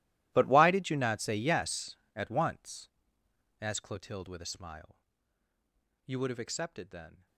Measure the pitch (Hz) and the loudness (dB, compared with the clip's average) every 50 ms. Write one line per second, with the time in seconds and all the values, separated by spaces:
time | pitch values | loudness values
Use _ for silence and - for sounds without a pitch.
0 | _ _ _ _ _ _ _ 127 123 - 123 143 160 175 180 196 180 - 165 143 | _ _ _ _ _ _ _ 4 6 8 8 8 8 8 6 2 0 0 0 0
1 | 131 113 107 - - - 110 107 117 151 170 131 80 - - - - - - _ | 2 0 0 -2 -2 -2 -2 0 0 0 0 0 0 -2 -6 -6 -8 -10 -14 _
2 | _ _ _ - 104 - 113 143 165 131 - - - - - - - _ _ _ | _ _ _ -6 -6 -2 0 0 0 0 -2 -8 -16 -16 -16 -16 -18 _ _ _
3 | _ _ _ _ _ _ _ _ _ _ _ _ 110 107 104 - - - 110 98 | _ _ _ _ _ _ _ _ _ _ _ _ -6 -4 -4 -4 -6 -8 -10 -10
4 | - - 110 95 90 92 90 85 85 - - - 90 82 78 76 - - - _ | -8 -8 -8 -8 -8 -8 -10 -10 -10 -12 -12 -12 -12 -12 -12 -14 -16 -18 -20 _
5 | _ _ _ _ _ _ _ _ _ _ _ _ _ _ _ _ _ _ _ _ | _ _ _ _ _ _ _ _ _ _ _ _ _ _ _ _ _ _ _ _
6 | _ - 131 127 131 127 123 117 113 - - - 165 170 _ - 92 98 - 85 | _ -8 -4 -4 -2 -4 -4 -6 -6 -6 -6 -6 -6 -8 _ -14 -14 -12 -12 -14
7 | 80 80 87 90 - _ _ | -14 -16 -20 -20 -20 _ _